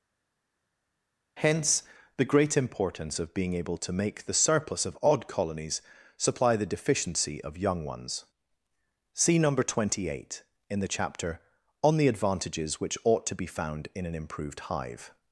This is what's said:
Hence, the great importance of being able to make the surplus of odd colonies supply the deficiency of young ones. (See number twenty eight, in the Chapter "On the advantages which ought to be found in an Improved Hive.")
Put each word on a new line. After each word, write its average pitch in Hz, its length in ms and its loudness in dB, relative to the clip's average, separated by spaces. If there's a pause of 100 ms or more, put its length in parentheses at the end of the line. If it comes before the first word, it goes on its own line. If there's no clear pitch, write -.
(1400)
Hence, 156 460 2 (320)
the 135 100 4
great 147 320 4
importance 90 640 -2
of 82 160 -4
being 90 180 0
able 87 240 -2
to - 140 -6
make 101 320 -2
the 95 100 -6
surplus 156 520 0
of 90 180 -8
odd 139 240 4
colonies 80 540 -4 (360)
supply 120 380 2
the 101 100 0
deficiency - 800 -2
of 76 120 -10
young 90 300 0
ones. 62 380 -8 (880)
(See 170 240 4
number 143 240 4
twenty 104 400 0
eight, 71 400 -6 (260)
in 101 120 -2
the 95 80 0
Chapter 85 520 -4 (440)
"On 156 120 6
the 151 120 6
advantages 92 720 0
which - 240 -4
ought 113 240 4
to 95 80 -6
be 90 100 -6
found 78 480 -6
in 92 100 -6
an 82 120 -6
Improved 78 460 -8
Hive.") 64 500 -8 (200)